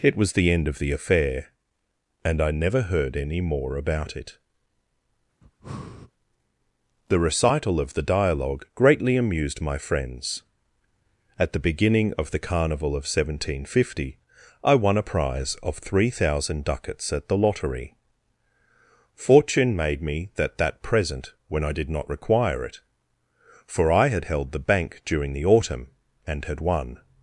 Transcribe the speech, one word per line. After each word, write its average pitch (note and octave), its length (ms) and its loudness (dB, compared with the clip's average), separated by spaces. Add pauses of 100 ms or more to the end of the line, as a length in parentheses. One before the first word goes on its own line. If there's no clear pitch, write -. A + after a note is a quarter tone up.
It - 160 4
was G2+ 140 2
the F2 180 4
end E2+ 180 4
of D2 120 -4
the C#2+ 120 -2
affair, C#2+ 580 0 (760)
and D#2+ 160 0
I D#2 80 2
never E2+ 320 0
heard D#2+ 340 -2
any D2 240 -4
more C#2 380 -2
about D2+ 380 -4
it. - 220 -14 (2750)
The F#2 100 2
recital F#2 640 2
of C2+ 140 -4
the D#2+ 100 -4
dialogue D2 600 0 (100)
greatly B2+ 400 4
amused E2+ 440 -2
my D2 180 -2
friends. B1+ 680 -6 (960)
At F2 140 0
the - 120 -2
beginning G#2+ 500 2
of - 140 -2
the - 80 -4
Carnival D#2 560 -2
of C#2 140 -6
seventeen C#2+ 580 -2
fifty - 520 -2 (440)
I C#3 140 4
won G2+ 200 2
a G#2+ 60 2
prize C2+ 580 -2
of - 180 -4
three G#2 340 0
thousand D2+ 520 -2
ducats - 480 -6
at D2+ 140 -4
the G2 120 0
lottery. D2 580 -2 (1200)
Fortune C3 600 6
made D2+ 260 0
me D#2+ 340 -4
that - 220 -2
that D#2 260 -2
present D#2 480 -2 (160)
when D#2 160 0
I D2+ 80 -2
did D2 180 -4
not D2+ 200 -4
require C#2+ 560 0
it, - 140 -14 (840)
for E2 240 0
I G#2 180 6
had F#2+ 180 -2
held C#2+ 260 -2
the D2 80 -6
bank F2+ 460 0
during C#2+ 260 -2
the C#2+ 140 -4
autumn, E2 420 4 (400)
and D2 160 -6
had D2+ 160 -6
won. D2+ 380 -2 (240)